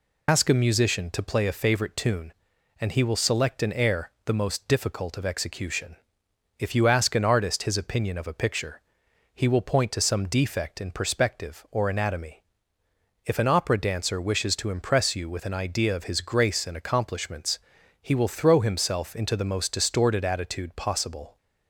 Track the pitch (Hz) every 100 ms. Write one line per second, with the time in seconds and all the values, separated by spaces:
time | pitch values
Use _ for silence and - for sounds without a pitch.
0 | _ _ - 156 - 127 120 110 117 -
1 | 87 - 104 113 101 - 113 107 107 -
2 | 127 92 80 _ _ _ _ _ 110 131
3 | 117 113 - 117 131 - 113 117 120 87
4 | - _ - 110 101 - - 135 101 -
5 | 90 98 92 87 87 - 90 - - 82
6 | _ _ _ _ _ _ 104 120 113 123
7 | - 117 104 120 98 - - 101 - 120
8 | 104 87 82 80 110 - 78 - _ _
9 | _ _ _ - 127 123 - 135 123 -
10 | - 104 95 123 139 - 78 - 92 -
11 | 101 - 123 - 78 - _ 110 101 101
12 | 104 90 80 - _ _ _ _ _ _
13 | _ _ - - 120 170 - 110 101 92
14 | - 95 90 107 104 - 107 90 - 135
15 | - 95 82 87 - 95 95 113 110 92
16 | - 85 - 120 113 - - 82 - 123
17 | 113 90 - 76 - - _ _ _ _
18 | - 131 113 - 156 160 110 92 - 90
19 | 82 113 107 104 98 95 - 95 - 120
20 | 117 104 92 92 87 - 87 - - 98
21 | 90 78 71 _ _ _